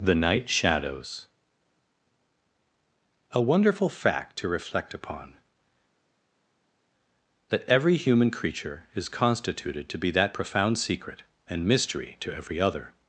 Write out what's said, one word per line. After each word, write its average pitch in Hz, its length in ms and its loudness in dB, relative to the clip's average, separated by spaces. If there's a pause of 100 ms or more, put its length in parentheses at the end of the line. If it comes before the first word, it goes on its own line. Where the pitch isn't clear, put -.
The 92 120 4
Night 85 340 2
Shadows 69 760 -2 (2000)
A 123 80 2
wonderful 190 460 4
fact - 520 -2
to - 100 -4
reflect 87 460 -4
upon, 67 400 -12 (2250)
that - 200 -2
every 143 260 4
human 120 340 4
creature 80 640 -6
is 90 140 -4
constituted 92 800 -2
to 82 100 -8
be 87 120 0
that 92 240 2
profound 104 460 0
secret - 420 -6 (260)
and 85 200 -4
mystery - 540 -2
to 82 120 -8
every 80 260 -8
other. 87 360 0 (140)